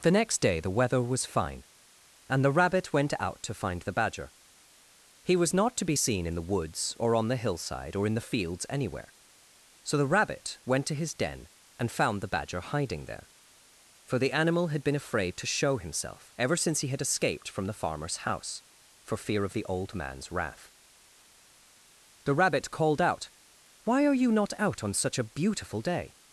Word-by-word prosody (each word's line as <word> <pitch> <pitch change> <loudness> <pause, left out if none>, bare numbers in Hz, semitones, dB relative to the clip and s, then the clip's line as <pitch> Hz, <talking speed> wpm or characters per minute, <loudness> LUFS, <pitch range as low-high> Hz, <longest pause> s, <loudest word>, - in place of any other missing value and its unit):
The 165 - +6
next 220 +4 +4
day 80 - +4
the 95 +4 -4
weather 125 +4 +3
was 125 +1 0
fine, 65 -3 -2 0.6
and 135 +1 +3
the 140 +3 +4
rabbit 180 +1 +4
went 145 -1 +2
out - - -4
to - - -4
find 90 -2 -4
the - - -5
badger. - - -1 0.9
He 180 - +4
was 175 -2 +3
not 215 +7 +3
to 210 - +1
be 160 -4 +2
seen 110 -10 +3
in 85 0 -4
the 85 +2 -6
woods 80 -5 -1
or 115 0 +3
on 110 -1 +2
the 130 - +1
hillside 80 - -4
or 100 +1 +1
in 110 - 0
the 115 - -4
fields 90 - -2
anywhere, 135 -7 -5 0.7
so 150 - 0
the 145 -1 +3
rabbit - - +2
went 130 +3 +1
to 160 - 0
his 155 0 -3
den 65 -4 -5 0.3
and 120 -1 -2
found 100 -3 +1
the - - -6
badger 90 - -3
hiding 140 - -3
there, - - -12 0.8
for 130 - 0
the 135 +1 +2
animal 165 +2 +3
had 155 -2 -3
been 145 -1 +3
afraid 95 -10 -1
to 125 - -1
show 140 -3 +3
himself 80 - -6
ever 125 +8 +3
since 165 -3 +2
he 150 - -1
had 140 +2 -4
escaped 140 - +1
from 100 - -5
the 105 +1 -6
farmer's 80 0 -3
house, - - -4 0.4
for - - -4
fear 105 -2 -1
of 100 - -3
the 110 +1 -4
old 95 +1 -5
man's 65 0 -8
wrath. - - -5 1.5
The 140 - +2
rabbit 185 +3 +4
called 155 0 +2
out: 175 - +1 0.5
"Why 255 +6 +4
are 285 -1 +6
you 255 -2 +4
not 210 -2 +3
out 205 -4 0
on 105 -2 -3
such 130 - +1
a 125 - -1
beautiful 145 - -2
day? 175 +5 -3
130 Hz, 195 wpm, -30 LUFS, 95-160 Hz, 1.5 s, The